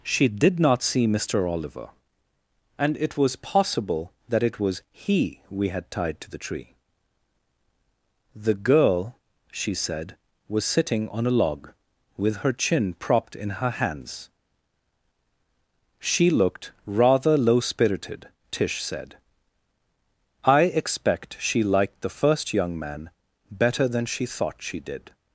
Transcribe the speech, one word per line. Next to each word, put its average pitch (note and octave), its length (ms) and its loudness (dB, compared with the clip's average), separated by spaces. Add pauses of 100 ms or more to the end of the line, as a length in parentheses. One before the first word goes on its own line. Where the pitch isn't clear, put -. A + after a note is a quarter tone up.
She - 240 0
did C#3+ 320 2
not C#3 220 4
see B2 260 0
Mister G#2 400 0
Oliver, D2 420 -6 (880)
and D3 200 0
it D3+ 200 -4
was C#3 180 2
possible F#2 760 -2 (140)
that A2+ 160 0
it A#2 160 -2
was F#2+ 220 -2 (100)
he F3+ 580 -2
we G2 200 -2
had F2+ 220 -8
tied F#2 300 -4
to - 80 -16
the - 100 -14
tree. - 380 -10 (1600)
The G#2+ 180 0
girl, G#2 640 2 (340)
she - 220 -6
said, F2 440 -6 (320)
was G#2+ 160 0
sitting A2+ 440 0
on A#2 160 -4
a B2 120 2
log, D2+ 340 0 (460)
with G#2 200 0
her C3 160 0
chin A2+ 400 -2
propped - 420 0
in G2+ 260 -8
her B2+ 100 -2
hands. E2 580 -6 (1700)
"She - 320 2
looked G#2 440 0 (120)
rather B2+ 520 4
low A#2+ 240 4
spirited," - 640 -2 (240)
Tish - 320 -4
said. - 320 -10 (1300)
"I C#3+ 200 6
expect - 760 -2
she - 240 -2
liked G2 380 0
the - 120 -6
first - 380 0
young F2 260 -2
man D#2 340 -10 (380)
better A#2+ 380 2
than A#2+ 160 -2
she A#2+ 220 -6
thought - 360 -6
she - 200 -8
did. C#2 320 -12 (200)